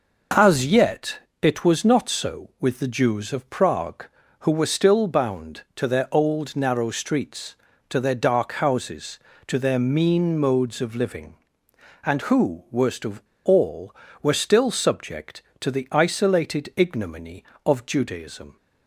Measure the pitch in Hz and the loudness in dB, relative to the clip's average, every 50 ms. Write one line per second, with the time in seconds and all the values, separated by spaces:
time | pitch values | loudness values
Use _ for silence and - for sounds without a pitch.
0 | _ _ _ _ _ _ - 196 214 202 165 131 127 139 190 233 175 101 - - | _ _ _ _ _ _ 4 6 6 6 6 4 2 2 4 4 4 4 0 -8
1 | - - - - _ _ _ _ - 160 151 - - 175 165 - - 214 247 220 | -12 -14 -14 -14 _ _ _ _ 0 0 0 2 2 2 2 4 4 4 4 4
2 | - - - - - 92 80 80 80 - _ _ 135 131 123 - 139 131 113 - | 2 -2 -6 -6 -6 -6 -8 -8 -16 -18 _ _ -2 -2 -2 -2 -6 -6 0 2
3 | 131 117 107 104 107 - 143 127 - _ - - 196 180 117 87 82 82 - - | 2 2 2 -2 -6 -6 -8 -8 -8 _ 0 2 2 2 2 0 -4 -8 -10 -14
4 | - - _ _ _ _ _ _ - 165 156 156 156 - - - - 196 202 226 | -20 -20 _ _ _ _ _ _ -2 0 0 2 0 -2 0 4 6 6 6 6
5 | 220 185 135 151 127 110 98 85 80 80 78 - - _ _ - 147 123 123 131 | 2 0 0 0 0 0 -6 -8 -12 -16 -16 -18 -20 _ _ -6 -2 0 0 -2
6 | 127 - - 156 151 151 156 156 151 143 - 143 139 131 123 120 117 117 113 - | -2 0 0 2 2 2 -2 -4 -6 -6 -4 -2 -2 0 0 0 -2 -4 -4 -8
7 | - - 156 143 - _ - - - - - _ _ _ _ _ _ _ - 135 | -6 -4 -4 -4 -4 _ -12 -16 -16 -16 -20 _ _ _ _ _ _ _ -4 -2
8 | 120 135 131 117 - 127 123 120 113 - - - 160 147 131 120 - - 80 76 | 0 0 -2 0 0 2 2 2 -2 -2 -4 -2 0 0 0 0 -4 -8 -12 -14
9 | - - - _ _ _ _ _ _ - - 131 131 135 131 123 123 127 139 156 | -14 -16 -16 _ _ _ _ _ _ -6 -4 -2 0 0 0 0 0 0 2 2
10 | 165 170 170 175 175 170 165 156 143 135 131 127 127 120 - - 131 113 113 117 | 2 2 2 2 0 0 0 0 2 2 2 2 0 -2 -4 -8 -8 -6 -4 -4
11 | 123 - - 82 78 78 80 _ _ _ _ _ _ _ _ _ _ - _ _ | -4 -4 -6 -14 -16 -16 -20 _ _ _ _ _ _ _ _ _ _ -20 _ _
12 | - 160 139 139 - - 254 269 196 101 82 85 - _ - 117 131 120 - - | -4 -2 -2 -2 0 2 2 2 2 0 -2 -8 -14 _ 0 0 0 0 0 -4
13 | - 117 101 107 _ _ _ _ _ - 190 185 123 80 76 82 92 104 _ - | -10 -10 -10 -10 _ _ _ _ _ 4 4 4 4 2 -4 -12 -14 -16 _ -20
14 | - - - - - 147 143 - - - 208 226 269 240 - - - 165 113 - | -20 -20 -20 -2 0 0 0 0 2 4 4 4 4 2 -2 0 0 0 0 0
15 | - - 82 76 - - - - _ _ _ _ - 143 127 135 127 _ - 147 | -8 -12 -12 -12 -12 -16 -20 -20 _ _ _ _ -6 -4 -4 -4 -6 _ 2 2
16 | 170 180 - - 208 196 190 170 151 - - 151 143 - _ - 185 180 - 117 | 2 2 0 0 2 2 2 2 0 -2 -6 -8 -8 -6 _ 0 0 0 0 -6
17 | 101 87 80 80 82 82 87 98 _ - _ - _ 156 143 123 120 - - 143 | -6 -6 -8 -12 -14 -14 -16 -18 _ -20 _ -4 _ 0 0 0 -2 -4 -2 -2
18 | 123 - 92 85 80 76 - - 73 73 - _ _ _ _ _ _ | -2 -2 -6 -12 -12 -16 -16 -16 -16 -18 -20 _ _ _ _ _ _